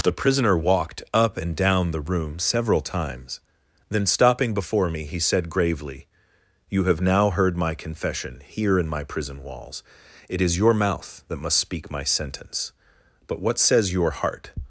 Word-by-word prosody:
The - - +3
prisoner 135 -9 +3
walked 90 +1 0
up 115 -2 +3
and 85 0 -4
down 95 0 +2
the 80 -1 -4
room 80 -1 -4
several 115 +5 +2
times, 65 -8 -6 0.5
then 100 -1 -1
stopping 125 +5 +4
before 95 -3 0
me 80 -1 -5
he 75 +4 -7
said 85 +1 +2
gravely: 80 -6 -3 0.6
"You 95 -2 0
have 90 -2 +2
now 95 +3 +4
heard 95 -2 +1
my 80 -2 -1
confession, 80 -6 -6
here 100 -4 0
in 85 - -1
my 75 -1 -4
prison 70 -1 -8
walls. 65 -3 -11 0.4
It 90 - -4
is 85 -2 +2
your 115 +4 +5
mouth 100 -3 -2
that - - -6
must - - +3
speak - - -4
my - - -5
sentence. - - -2 0.6
But - - -6
what - - 0
says 95 -5 +5
your 90 -2 +2
heart - - -5
90 Hz, 170 wpm, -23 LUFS, 80-100 Hz, 0.6 s, your